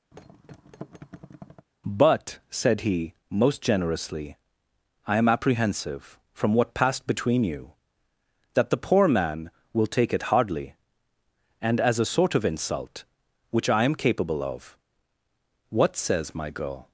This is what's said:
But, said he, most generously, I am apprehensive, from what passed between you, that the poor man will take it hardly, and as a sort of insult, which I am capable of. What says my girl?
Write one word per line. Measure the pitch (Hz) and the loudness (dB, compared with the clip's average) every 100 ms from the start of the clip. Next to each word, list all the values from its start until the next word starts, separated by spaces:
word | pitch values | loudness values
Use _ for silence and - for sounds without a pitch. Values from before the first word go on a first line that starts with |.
| _ - - - - - - - - - - - - - - - _ _ | _ -20 -20 -20 -20 -20 -20 -18 -16 -16 -20 -20 -20 -20 -20 -20 _ _
But, | 104 101 151 113 - - _ | -10 4 4 4 -4 -18 _
said | - 127 107 | -2 0 2
he, | 110 87 82 _ _ | 0 -2 -4 _ _
most | 98 127 139 | 0 2 2
generously, | - 98 85 82 - 80 73 - _ _ _ _ _ _ - | 0 0 0 -4 -6 -10 -10 -16 _ _ _ _ _ _ -2
I | 107 | 2
am | 117 | 2
apprehensive, | 117 139 117 110 87 - 69 - - _ | 2 0 2 0 -2 -6 -8 -12 -20 _
from | - 107 | -4 2
what | 113 117 | 2 0
passed | - 131 131 | 0 0 0
between | - 110 120 123 | -4 -2 0 0
you, | 101 71 64 _ _ _ _ _ _ _ _ | 0 -4 -12 _ _ _ _ _ _ _ _
that | - 120 | 0 0
the | 131 | -2
poor | - 190 190 | 2 4 6
man | 107 82 78 82 _ _ | 4 2 -4 -10 _ _
will | 110 110 | -2 0
take | - 117 | 0 0
it | 92 | 0
hardly, | - 110 110 78 67 _ _ _ _ _ _ _ _ _ | 2 2 2 -4 -8 _ _ _ _ _ _ _ _ _
and | 113 117 | -2 2
as | 120 113 | 2 2
a | |
sort | 110 - - | 0 2 2
of | 131 | 2
insult, | 101 80 - 71 65 - - _ _ _ _ | -2 -4 -6 -6 -8 -16 -20 _ _ _ _
which | 117 - | -2 0
I | 110 | 2
am | 123 | 2
capable | 156 131 104 85 78 | 2 0 0 -2 -4
of. | 67 64 - _ _ _ _ _ _ _ _ _ _ | -4 -8 -14 _ _ _ _ _ _ _ _ _ _
What | 110 170 | 0 0
says | - - 90 78 | 0 -2 -2 -2
my | 80 76 | -8 -8
girl? | 73 71 67 62 | -6 -8 -8 -14